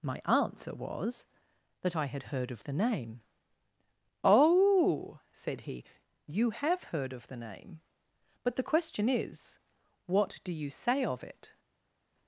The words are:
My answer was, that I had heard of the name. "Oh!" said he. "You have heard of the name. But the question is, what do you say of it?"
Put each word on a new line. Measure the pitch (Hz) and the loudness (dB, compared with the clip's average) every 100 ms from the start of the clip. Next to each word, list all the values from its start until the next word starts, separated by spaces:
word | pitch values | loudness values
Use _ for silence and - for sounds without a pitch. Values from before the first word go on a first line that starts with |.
My | 143 131 | -4 -4
answer | - 254 208 - - | 2 2 2 -4 -10
was, | 123 120 - 196 - - _ _ _ _ _ | -8 -6 -4 -4 -6 -18 _ _ _ _ _
that | - | -4
I | 165 139 | -2 -4
had | 135 - | -4 -4
heard | 139 123 | -4 -4
of | 123 | -6
the | - | -4
name. | 139 233 190 113 117 _ _ _ _ _ _ _ _ _ _ | -2 0 -2 -6 -12 _ _ _ _ _ _ _ _ _ _
"Oh!" | 180 220 302 359 392 392 247 147 - - _ | 6 8 8 6 6 6 4 2 -4 -14 _
said | - - 131 143 | -8 -6 -4 -6
he. | 127 - _ _ _ - | -8 -10 _ _ _ -6
"You | 165 240 | 0 0
have | 208 294 359 | 0 0 -2
heard | - 156 131 | -2 -4 -2
of | 123 - | -6 -10
the | 120 | -10
name. | 117 98 - 156 _ _ _ _ _ _ | -8 -10 -12 -16 _ _ _ _ _ _
But | 247 233 | -2 -2
the | |
question | 262 330 - - 214 | 0 0 0 -2 2
is, | 254 - - - - _ _ _ _ - | 2 -2 -8 -16 -20 _ _ _ _ 0
what | 190 208 - - | 2 2 -4 -6
do | |
you | 160 147 | -4 -4
say | - - 277 | -2 0 0
of | 208 127 | 0 -2
it?" | - - - _ _ _ _ _ _ _ | -8 -16 -20 _ _ _ _ _ _ _